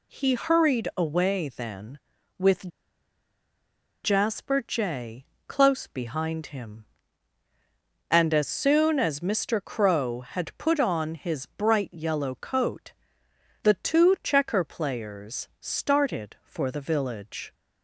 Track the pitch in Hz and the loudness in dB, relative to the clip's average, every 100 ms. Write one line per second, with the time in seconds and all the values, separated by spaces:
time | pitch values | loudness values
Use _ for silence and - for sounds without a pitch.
0 | _ - 269 247 - 330 320 247 202 - | _ -4 0 0 2 4 4 2 -2 -4
1 | 160 160 185 196 147 - 117 95 107 143 | -2 0 0 0 -4 -6 -8 -6 -10 -14
2 | _ _ _ _ 190 190 180 _ _ _ | _ _ _ _ 2 2 -4 _ _ _
3 | _ _ _ _ _ _ _ _ _ _ | _ _ _ _ _ _ _ _ _ _
4 | - 196 214 - - 277 - - 196 135 | 0 2 2 -2 -2 -2 0 -4 -2 -4
5 | 117 117 - _ - - 277 269 - 135 | -6 -12 -18 _ -10 4 4 4 -6 -6
6 | 120 151 160 160 156 135 110 110 - _ | -4 -2 -2 -4 -6 -10 -10 -12 -18 _
7 | _ _ _ _ _ _ _ _ _ _ | _ _ _ _ _ _ _ _ _ _
8 | _ 170 160 151 147 - 277 302 311 302 | _ 4 4 2 0 -2 2 4 2 2
9 | 180 143 175 214 - 214 - - 196 165 | 0 -2 -4 -4 -2 -4 -4 0 2 2
10 | 127 120 127 185 165 _ 320 311 226 170 | 0 -4 -6 -6 -6 _ -2 2 0 0
11 | 156 160 175 147 - - 214 214 180 160 | -2 -6 -6 -6 -8 -2 2 2 0 -6
12 | 156 156 135 131 - 262 202 101 - _ | -4 -2 -2 -6 -4 -2 -2 -4 -18 _
13 | _ _ _ _ _ _ 214 208 - 330 | _ _ _ _ _ _ 2 2 2 4
14 | 349 381 - 277 - 202 165 - 151 123 | 4 4 2 0 2 -2 -2 -4 -4 -4
15 | 107 104 104 - - _ - - - 285 | -6 -10 -10 -12 -14 _ -10 -6 0 2
16 | 285 135 107 - _ - 135 143 139 156 | 2 -2 -8 -14 _ -4 -4 -4 -2 -2
17 | 131 110 101 - - _ _ _ | -2 -6 -10 -12 -14 _ _ _